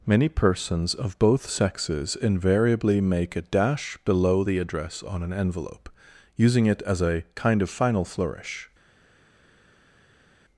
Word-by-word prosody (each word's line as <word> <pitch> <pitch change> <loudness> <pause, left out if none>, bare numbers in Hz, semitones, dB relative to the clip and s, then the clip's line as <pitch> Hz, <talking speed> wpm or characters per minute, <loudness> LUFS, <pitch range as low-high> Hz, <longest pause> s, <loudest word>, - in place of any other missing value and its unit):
Many 115 +9 +4
persons 90 - 0
of 105 -7 -7
both 115 +5 +4
sexes 85 -7 -2
invariably 105 +1 +2
make 90 -2 -1
a 85 - -4
dash 100 - -1
below 95 -1 +3
the 95 -1 -1
address 90 -2 -6
on 90 -4 -7
an 90 +1 -6
envelope, 90 -4 -5 0.5
using 115 0 +5
it 105 - +1
as 100 -3 -2
a 85 -1 0
kind 110 -3 +2
of 90 - -1
final 115 -7 0
flourish. 90 - -7
95 Hz, 130 wpm, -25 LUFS, 90-110 Hz, 0.5 s, using